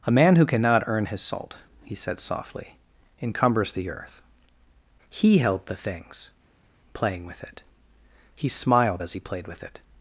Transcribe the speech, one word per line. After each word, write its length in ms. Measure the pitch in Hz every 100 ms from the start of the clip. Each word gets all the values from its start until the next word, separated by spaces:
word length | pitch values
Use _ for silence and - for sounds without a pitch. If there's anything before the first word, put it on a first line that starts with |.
"A 60 | -
man 240 | 123 170
who 100 | 170
cannot 380 | 156 117 117 117 117
earn 200 | 110 104
his 140 | 104
salt," 360 | - - - - _ _
he 120 | -
said 240 | 101 - 90
softly, 560 | - - - - - _ _ _ _ _
"encumbers 500 | 117 107 123 110 101
the 180 | - 92
earth." 320 | - - - _ _ _ _ _ _ _ _ _
He 300 | - 214 196
held 260 | 117 95 -
the 80 |
things, 560 | 95 104 85 - - - _ _ _ _ _ _
playing 320 | - 110 90
with 180 | 87 80
it. 200 | - - _ _ _ _ _ _ _ -
He 140 | 139
smiled 540 | - - 123 117 90
as 120 | 87
he 80 | 95
played 280 | - 92 90
with 180 | 85
it. 180 | 87 - _ -